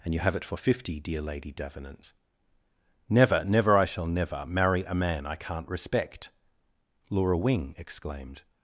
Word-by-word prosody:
'And 85 - -3
you 80 - -1
have - - +1
it - - -4
for - - -7
fifty, 125 -12 -1
dear 80 0 -5
Lady 75 -1 -8
Davenant. 70 0 -12 0.9
Never, 120 +2 +6
never 105 +1 +5
I 95 -1 +6
shall 85 0 -5
never 85 0 -3
marry 95 +1 +2
a 90 - -8
man 85 -5 -1
I 75 +1 -5
can't 80 -2 -8
respect!' 90 -1 -3 0.8
Laura 95 -3 +2
Wing 100 - 0
exclaimed. 70 -2 -10
85 Hz, 160 wpm, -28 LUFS, 75-95 Hz, 0.9 s, Never